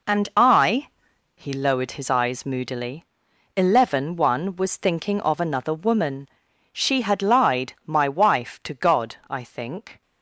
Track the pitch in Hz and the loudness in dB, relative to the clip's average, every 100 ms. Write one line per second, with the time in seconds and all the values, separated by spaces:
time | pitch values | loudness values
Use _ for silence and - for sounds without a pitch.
0 | - 208 202 - 247 185 139 240 - _ | 0 -2 0 2 4 4 2 0 -6 _
1 | _ _ _ _ 143 135 139 127 127 - | _ _ _ _ -8 -2 0 0 -2 -6
2 | 131 127 123 127 143 127 127 123 120 151 | -2 0 0 -4 -6 -6 -6 -6 -8 -10
3 | _ _ _ _ _ - 185 226 254 135 | _ _ _ _ _ 0 4 4 4 0
4 | 147 170 147 127 185 175 190 - 196 165 | -2 0 2 2 -4 -4 -6 -2 -2 -2
5 | - 202 - 151 170 135 156 160 202 226 | -2 -2 0 0 -2 -2 -4 -2 0 0
6 | 151 135 139 _ _ _ _ - - 262 | 0 -6 -12 _ _ _ _ -6 -2 -2
7 | 202 196 202 247 185 127 127 - - 156 | 0 0 4 4 4 0 -4 -12 -2 0
8 | 143 147 208 135 117 - - 143 175 143 | 0 4 4 2 -2 -14 -14 0 2 2
9 | 113 - _ 135 120 - 117 185 - - | 0 -10 _ -10 -8 -10 -8 -8 -12 -20
10 | _ _ | _ _